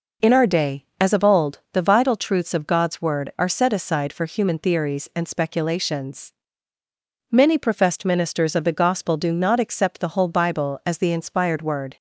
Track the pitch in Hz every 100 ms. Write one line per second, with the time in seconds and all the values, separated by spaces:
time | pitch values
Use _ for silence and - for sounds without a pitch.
0 | _ _ 220 262 233 170 147 139 _ _
1 | 190 202 202 190 147 - _ - 180 208
2 | 262 - - 190 170 170 151 170 170 -
3 | 160 147 139 - 180 - 254 202 - 151
4 | 147 - 165 - 196 160 190 165 151 143
5 | - 175 170 - 160 170 160 170 - 147
6 | 135 - - _ _ _ _ _ _ _
7 | _ _ _ 233 294 320 - 208 185 -
8 | 185 180 170 - 160 170 156 160 175 185
9 | - 160 170 165 185 233 220 - 185 -
10 | 165 190 180 175 175 160 143 139 - 170
11 | 175 170 - 185 180 156 156 143 135 -